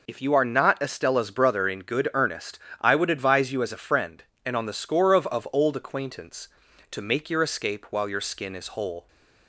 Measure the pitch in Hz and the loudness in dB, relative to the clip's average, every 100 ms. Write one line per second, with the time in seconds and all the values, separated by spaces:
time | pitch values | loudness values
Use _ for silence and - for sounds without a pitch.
0 | - - 135 143 123 123 170 - 143 - | -16 -6 2 2 4 4 4 2 -4 0
1 | 135 131 104 104 127 101 95 95 92 120 | 2 2 0 2 4 4 -2 -2 -4 -2
2 | 131 139 120 82 - - - - 117 147 | 0 2 0 -2 -12 -18 -20 2 4 4
3 | 170 151 131 135 131 131 113 107 - 143 | 2 2 4 4 2 -2 -4 -6 -2 -2
4 | 87 80 _ _ 131 123 110 101 - 160 | -2 -10 _ _ -4 -4 -4 -8 -2 2
5 | 190 190 139 120 - 139 151 139 - 135 | 6 4 2 -6 -2 2 2 0 -8 -8
6 | 135 - 82 - - _ _ _ _ - | -8 -10 -16 -18 -20 _ _ _ _ -10
7 | 104 135 - 160 160 - 107 104 - 104 | -2 -2 0 -2 -2 -2 -4 -6 -6 -4
8 | 104 101 - - 98 92 - - 101 85 | -2 -4 -6 -8 -10 -10 -10 -8 -6 -8
9 | _ _ _ _ | _ _ _ _